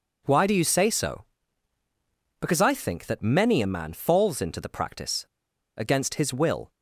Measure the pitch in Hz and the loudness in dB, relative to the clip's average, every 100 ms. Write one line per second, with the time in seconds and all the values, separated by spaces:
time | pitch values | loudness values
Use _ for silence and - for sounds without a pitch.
0 | _ _ - 143 196 196 156 - 208 - | _ _ 2 2 4 2 2 2 2 0
1 | 80 - - _ _ _ _ _ _ _ | -4 -6 -16 _ _ _ _ _ _ _
2 | _ _ _ _ - 160 220 285 - 85 | _ _ _ _ -2 2 4 2 -4 -6
3 | - 113 104 147 233 185 98 90 80 - | -6 -2 2 4 4 2 2 -2 -6 -6
4 | - 175 214 131 87 - - - 90 - | 0 2 2 -2 -6 -6 -10 -6 -6 -6
5 | 82 - - _ _ _ _ - 110 139 | -6 -6 -8 _ _ _ _ -10 -2 0
6 | 131 - 151 127 160 71 - _ | 0 -4 -4 0 -2 -2 -8 _